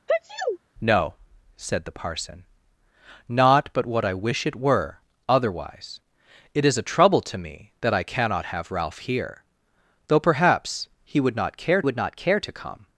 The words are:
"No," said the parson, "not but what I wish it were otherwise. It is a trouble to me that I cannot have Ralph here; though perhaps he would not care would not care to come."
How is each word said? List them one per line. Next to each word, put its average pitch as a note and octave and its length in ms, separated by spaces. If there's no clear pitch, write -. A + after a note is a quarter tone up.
"No," F2+ 360
said - 300
the E2 60
parson, E2+ 540
"not C3 460
but A#2+ 140
what A#2 180
I F#2+ 80
wish G#2 320
it C#3+ 100
were A2+ 460
otherwise. A2 720
It C#3+ 120
is C#3 120
a - 60
trouble E3+ 380
to - 160
me E2+ 440
that A2+ 140
I F#2 80
cannot G2+ 500
have F2 160
Ralph E2 300
here; - 440
though D3+ 120
perhaps D3+ 680
he - 160
would B2+ 160
not G2 220
care F#3 240
would C3+ 160
not G#2+ 200
care G3+ 220
to - 140
come." - 340